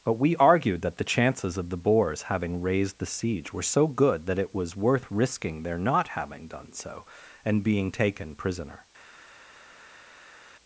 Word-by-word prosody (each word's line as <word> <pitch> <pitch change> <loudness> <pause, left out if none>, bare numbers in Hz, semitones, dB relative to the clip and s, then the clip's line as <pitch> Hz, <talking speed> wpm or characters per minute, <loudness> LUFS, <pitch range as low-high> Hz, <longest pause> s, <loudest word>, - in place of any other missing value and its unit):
But 115 - +2
we 145 +8 +2
argued 140 - +6
that 85 0 -4
the - - -2
chances 120 -7 +1
of 90 -2 -5
the 95 - -5
Boers 105 +5 +2
having 90 -2 -4
raised 95 +1 -1
the 95 - -4
siege 105 -3 -4
were 90 - -7
so 140 - +4
good 135 - +2
that 95 +1 -1
it 100 - -3
was 90 -2 -5
worth 125 +6 +1
risking 100 -9 -2
their 85 0 -5
not 90 - +1
having 80 - -8
done - - -16
so, - - -12 0.4
and 105 -1 +1
being 100 -4 0
taken 100 -8 -2
prisoner. 90 -3 -7
95 Hz, 170 wpm, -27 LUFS, 90-115 Hz, 0.4 s, argued